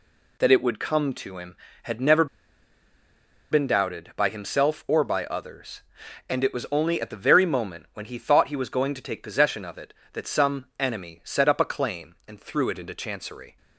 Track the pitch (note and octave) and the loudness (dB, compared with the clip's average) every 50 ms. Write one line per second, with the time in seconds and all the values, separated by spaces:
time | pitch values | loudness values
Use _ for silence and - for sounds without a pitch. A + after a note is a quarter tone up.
0 | _ _ _ _ _ _ _ _ C3 B2+ C3 B2 B2 B2 A2+ - - - D#3 D#3 | _ _ _ _ _ _ _ _ 6 6 6 6 6 0 -2 -2 -4 0 0 0
1 | D3 C#3 B2+ - - G2+ F#2+ F2+ F2+ F2+ F2+ _ - - - - _ - A2+ A2+ | 0 0 -4 -6 -10 -10 -10 -10 -10 -12 -14 _ -20 -20 -20 -14 _ -8 -6 0
2 | B2+ D3 D#3 D#3 D#3+ - _ _ _ _ _ _ _ _ _ _ _ _ _ _ | 4 4 6 4 4 0 _ _ _ _ _ _ _ _ _ _ _ _ _ _
3 | _ _ _ _ _ _ _ _ _ _ D3+ D3 C#3+ B2 A2 G2+ G2 F#2 F2+ E2+ | _ _ _ _ _ _ _ _ _ _ 2 2 2 4 2 2 2 0 -2 -10
4 | E2 - - - G2+ G2+ G#2 G#2 G2 - - C#3 C#3 D3+ D#3 - - - D3+ D#3+ | -12 -14 -2 0 0 0 0 -4 -10 -2 2 2 2 2 2 -2 -2 0 2 2
5 | C#3 G#2 G2+ F#2+ F2+ - E2+ F2+ E2+ E2 D#2+ D#2 - - - - _ _ _ - | 2 2 -2 -2 -2 -4 -6 -8 -8 -10 -18 -16 -18 -18 -18 -20 _ _ _ -20
6 | - - - - _ - - B2+ B2+ - - B2 A#2 - D3 D3+ D#3 E3 E3+ - | -20 -20 -20 -20 _ -6 -2 0 0 0 0 -2 -4 -2 -2 0 0 0 -2 -2
7 | - - A#2+ G2+ G2 C3 D#3 F3+ F#3+ F3 D3 B2+ A2+ G2 F2 E2 D#2+ _ _ G#2+ | -4 -8 -10 -2 4 6 6 6 6 4 0 0 -2 -2 -8 -12 -16 _ _ -12
8 | G#2+ G#2 B2 A#2 - - C#3+ D#3 - - D3 C3+ B2+ A#2 - C3 C3+ C#3 C#3+ C3 | -10 -10 -10 -10 2 4 4 4 4 2 -2 -4 -4 -2 0 -2 0 0 -2 -6
9 | - - A2+ - - A2 G2 B2+ D3 C#3+ - A2 F#2+ F2 D#2+ F2 D#2 _ - _ | -8 -10 -10 -8 -8 -6 2 2 2 2 2 -8 -8 -10 -10 -12 -16 _ -20 _
10 | _ _ - A2+ - - - - C#3+ C#3 C#3 C3+ B2+ _ _ - C#3 C3 A#2 G2+ | _ _ -10 -10 -8 -4 0 2 2 2 0 -6 -10 _ _ -4 -4 -4 -4 -6
11 | F2+ E2+ E2 - _ - - - C#3 C3+ D3 - D3+ - - - C#3 A#2 F#2 E2+ | -10 -12 -16 -18 _ -6 0 2 4 4 4 2 0 -2 0 -2 -2 -2 -2 -8
12 | D#2+ E2 - _ _ - G#2+ - - - - D3+ C3+ A2 F#2+ F#2 F2 F2 F2 - | -12 -18 -20 _ _ -18 -18 -18 -18 -6 -2 0 0 0 -2 -4 -8 -10 -10 -10
13 | - A2 G2+ F#2+ - - E2 C2+ C2 C2 _ _ _ _ _ | -8 -8 -8 -8 -10 -12 -14 -14 -16 -20 _ _ _ _ _